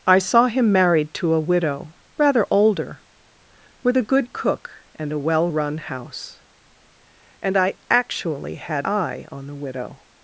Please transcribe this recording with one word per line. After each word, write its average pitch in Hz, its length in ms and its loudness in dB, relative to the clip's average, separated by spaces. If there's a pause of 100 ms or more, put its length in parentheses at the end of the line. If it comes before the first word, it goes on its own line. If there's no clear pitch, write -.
I 190 100 6
saw 233 300 4
him 233 240 2
married 175 440 2
to 165 180 0
a 160 60 2
widow, 156 540 -2 (240)
rather 277 320 4
older, 190 520 2 (840)
with 240 120 2
a 254 60 4
good 262 320 0
cook - 380 -4 (240)
and 151 160 -6
a 151 80 -4
well 160 280 2
run 151 320 -2
house. - 640 -12 (1000)
And 190 160 -2
I 185 160 0 (160)
actually 156 680 -2
had 143 320 -6
eye 151 480 -4
on 139 160 -12
the 143 80 -12
widow 131 460 -10 (240)